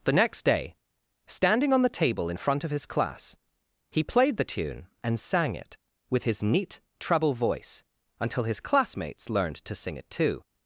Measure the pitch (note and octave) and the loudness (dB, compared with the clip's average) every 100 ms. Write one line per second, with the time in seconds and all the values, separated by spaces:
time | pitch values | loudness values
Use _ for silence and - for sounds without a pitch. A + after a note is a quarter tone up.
0 | - D3 A#3 - - G2 C#2 - _ _ | 2 2 2 2 2 2 -2 -14 _ _
1 | _ _ - - F3+ A3+ C#4+ C4 B3 - | _ _ -8 0 2 4 4 4 2 2
2 | D3 F#2+ E2+ F2 - C#3+ D3+ D3 - - | 0 2 -2 -2 0 -2 -2 -4 -2 0
3 | F#2+ B1+ - - _ _ _ _ _ D#3 | -2 -2 -8 -8 _ _ _ _ _ -2
4 | D#3 A#3+ C4+ A3+ - - D2+ B1 D#2 _ | 2 4 4 2 -4 -2 -4 -6 -14 _
5 | A2+ A#2 - F3+ D3+ E2 - - _ _ | -2 0 0 0 0 -4 -10 -20 _ _
6 | _ B2+ A#2+ G#2+ G#2 D#3 G3+ - _ _ | _ 0 0 0 2 2 0 -12 _ _
7 | - E3 D3+ A#2+ A#2 D#2+ - - _ _ | 0 2 2 2 0 0 -4 -8 _ _
8 | _ _ A#2+ - A2+ G#2+ - C#4 C4 - | _ _ -4 -2 -2 -4 0 0 0 -4
9 | D#2 - - G#2 F2 D2 - G2+ - C#2+ | -8 -8 -2 0 0 -4 -6 -4 -4 -8
10 | - - D3+ C2+ _ _ | -10 0 0 0 _ _